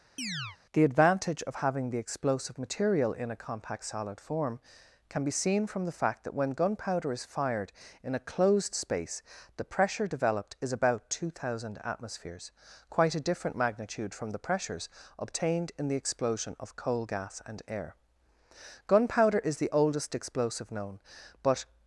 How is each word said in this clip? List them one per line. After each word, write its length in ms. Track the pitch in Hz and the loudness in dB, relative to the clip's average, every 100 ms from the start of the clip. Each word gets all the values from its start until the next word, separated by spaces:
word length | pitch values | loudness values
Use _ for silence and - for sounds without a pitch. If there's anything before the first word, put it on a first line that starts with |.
| _ - 208 170 1077 - _ | _ -8 -6 -6 -8 -12 _
The 100 | 156 | 4
advantage 580 | 151 135 160 185 - 156 | 6 8 6 6 -2 -4
of 120 | - - | -6 -2
having 340 | 139 135 127 | -2 0 -2
the 80 | 120 | -2
explosive 600 | 113 - 143 135 - 131 | -4 -2 0 0 -2 -8
material 540 | 123 - 208 180 117 | -8 0 2 4 2
in 180 | - 120 | 0 -6
a 60 | 110 | -6
compact 480 | - 113 - 107 | -8 -8 -6 -8
solid 360 | - 110 104 104 | -6 -6 -6 -8
form 400 | - 156 139 117 - - - _ _ | -6 -2 -2 -4 -12 -20 -20 _ _
can 160 | - | -2
be 60 | 139 | -2
seen 360 | - 190 202 214 | 0 2 2 0
from 200 | 190 180 | -2 -4
the 60 | |
fact 320 | - 120 - | 0 0 0
that 100 | - | -6
when 160 | 135 135 | -2 -2
gunpowder 600 | 131 180 214 - 180 160 | 2 0 0 -2 -2 -2
is 140 | 123 | -4
fired 480 | - - 139 113 98 - - - | -6 -2 0 0 -2 -10 -20 -12
in 100 | 123 | -4
a 60 | 131 | -4
closed 540 | - - 190 202 - | -4 2 4 4 2
space 480 | - - 95 82 - - - - - | -6 -2 -2 -2 -10 -14 -20 -16 -10
the 80 | |
pressure 420 | - - 196 - 202 | -4 2 2 2 -2
developed 500 | 139 117 107 - - | 2 2 2 -4 -6
is 120 | 127 | -2
about 360 | 123 127 120 _ | 4 4 4 _
two 220 | - 170 | -6 -6
thousand 480 | - 131 113 113 101 | -4 -4 -4 -6 -8
atmospheres, 680 | 117 - 113 - 87 87 - _ - - _ | -8 -6 -8 -10 -12 -12 -16 _ -20 -20 _
quite 240 | - 165 | 4 4
a 60 | 160 | 4
different 360 | 156 175 151 113 | 0 0 -2 0
magnitude 560 | 120 110 107 - 104 | 0 0 -10 -6 -6
from 180 | - 110 | -4 -6
the 80 | 104 | -6
pressures 520 | - 185 - 85 - - - - | -2 -2 -2 -8 -10 -16 -20 -10
obtained 540 | - - 165 170 170 - | -8 -2 0 0 -2 -4
in 100 | 147 | -2
the 80 | 139 | -2
explosion 580 | - - 120 113 - - | -4 -2 -2 -2 -6 -10
of 160 | 127 - | -14 -6
coal 300 | 131 120 113 | -2 -2 -2
gas 340 | 101 98 - - | -4 -4 -12 -12
and 160 | 110 - | -14 -6
air. 300 | 107 80 - _ _ _ _ _ - - - - | -6 -6 -12 _ _ _ _ _ -20 -20 -18 4
Gunpowder 500 | 202 233 - 220 202 | 6 6 4 6 4
is 180 | 151 147 | 0 0
the 140 | 147 | 2
oldest 440 | 147 151 147 - | 4 4 2 -4
explosive 560 | 127 - - 117 - 113 | -6 -4 -2 -2 -2 -8
known, 300 | 110 101 95 - - - - | -6 -8 -10 -18 -20 -20 0
but 220 | 135 127 - _ | 2 2 -2 _